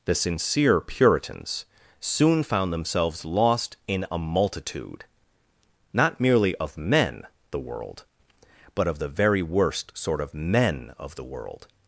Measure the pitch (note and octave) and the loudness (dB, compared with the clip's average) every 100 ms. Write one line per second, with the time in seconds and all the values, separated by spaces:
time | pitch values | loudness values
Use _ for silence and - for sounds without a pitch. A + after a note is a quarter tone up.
0 | - F2 F2+ E2+ - C#3+ C#3+ F2 - - | -2 -2 -2 -4 -2 2 4 4 2 4
1 | B2 D2+ - G1+ - - - _ _ _ | 6 6 -2 -14 -12 -12 -14 _ _ _
2 | - - D3+ D#3+ D3 G2+ F#2+ E2 E2 F2+ | -6 2 4 4 0 0 0 -2 -2 0
3 | E2+ D#2 D#2+ F#2 A#2 A#2 - - - F#2+ | 0 -2 -4 2 4 2 -4 -12 -6 -4
4 | F2+ E2+ D#2+ E2+ G2+ - - C#2 G#1 G1+ | -2 -4 0 2 2 -2 -10 -10 -10 -14
5 | - _ _ _ _ _ _ _ _ A2 | -18 _ _ _ _ _ _ _ _ 0
6 | D#3+ - B2+ A#2+ G2 - D#2 - D#2+ D3+ | 0 2 2 4 2 0 -6 -6 0 2
7 | F#2 A1+ - _ _ C#2+ B1 A#1 G1+ G1+ | 2 -4 -18 _ _ -8 -8 -10 -10 -14
8 | _ _ _ _ _ _ - - F2 D2+ | _ _ _ _ _ _ -10 -2 -2 -2
9 | D2+ C#2 G#2 G2 E2 F#2 F2 - - - | -6 2 4 4 2 2 2 0 -10 -8
10 | - D2+ D2 D#2 E2 A2+ A#2 C#2+ A#1 B1 | -4 -2 -4 -4 0 2 2 -2 -10 -14
11 | D2 - B1+ B1+ G1+ G1+ - _ | -12 -12 -10 -10 -10 -14 -20 _